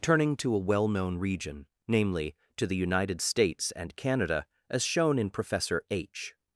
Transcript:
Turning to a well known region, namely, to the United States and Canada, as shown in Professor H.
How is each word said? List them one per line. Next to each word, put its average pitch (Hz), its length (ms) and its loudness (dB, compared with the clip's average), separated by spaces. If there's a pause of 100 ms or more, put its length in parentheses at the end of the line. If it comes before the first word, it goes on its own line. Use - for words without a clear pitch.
Turning 156 340 4
to 120 200 0
a - 20 2
well 101 300 2
known 92 320 0
region, 82 480 -4 (200)
namely, 95 480 2 (220)
to - 80 0
the 95 100 -2
United 92 460 0
States - 500 0
and 85 240 -10
Canada, 90 520 -2 (200)
as 127 160 -2
shown 156 360 2
in 104 100 0
Professor - 640 -2
H. - 420 -6 (220)